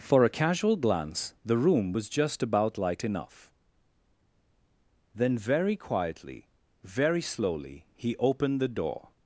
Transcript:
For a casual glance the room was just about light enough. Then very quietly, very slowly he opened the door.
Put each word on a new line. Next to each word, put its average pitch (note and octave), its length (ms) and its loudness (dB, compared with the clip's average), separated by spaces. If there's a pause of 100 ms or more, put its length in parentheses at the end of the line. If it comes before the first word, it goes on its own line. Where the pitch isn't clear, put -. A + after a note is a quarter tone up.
For B2+ 240 6
a A2+ 40 4
casual F3+ 460 0
glance F#2 600 -2 (100)
the A#2 120 2
room A#2+ 360 2
was G#2+ 180 -4
just D3 320 -2
about G#2+ 380 0
light F2+ 260 -2
enough. G2 480 -6 (1600)
Then B2 240 2
very D3+ 380 0
quietly, E2 720 -6 (360)
very C#3+ 380 0
slowly D2+ 720 -4
he A#2 240 -4
opened C3+ 440 0
the C3 80 0
door. F2 400 -6 (160)